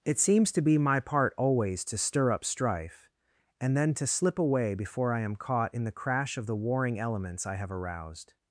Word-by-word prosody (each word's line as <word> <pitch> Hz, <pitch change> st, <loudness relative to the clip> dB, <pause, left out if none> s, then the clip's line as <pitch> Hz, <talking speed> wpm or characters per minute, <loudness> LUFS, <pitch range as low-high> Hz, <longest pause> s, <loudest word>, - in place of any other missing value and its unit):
It 150 Hz, -, -1 dB
seems 205 Hz, +1 st, +6 dB
to 175 Hz, -, +1 dB
be 155 Hz, 0 st, +5 dB
my 140 Hz, -2 st, +4 dB
part 135 Hz, 0 st, +1 dB
always 115 Hz, -9 st, +1 dB
to 110 Hz, -, -5 dB
stir 130 Hz, +3 st, +2 dB
up 110 Hz, -, -2 dB
strife 80 Hz, 0 st, -3 dB, 0.5 s
and 130 Hz, +2 st, +1 dB
then 150 Hz, +2 st, +3 dB
to 140 Hz, -1 st, -3 dB
slip 185 Hz, +7 st, +2 dB
away 130 Hz, -, +1 dB
before 120 Hz, +5 st, -2 dB
I 115 Hz, -, -1 dB
am 105 Hz, -1 st, -4 dB
caught 115 Hz, +1 st, -2 dB
in 120 Hz, -, -3 dB
the 110 Hz, -, -4 dB
crash 135 Hz, +5 st, -2 dB
of 120 Hz, -4 st, -7 dB
the 115 Hz, -, -2 dB
warring 120 Hz, +2 st, -1 dB
elements 100 Hz, -5 st, -5 dB
I 95 Hz, -1 st, -5 dB
have 100 Hz, 0 st, -7 dB
aroused. 85 Hz, -3 st, -9 dB
120 Hz, 210 wpm, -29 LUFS, 100-135 Hz, 0.5 s, seems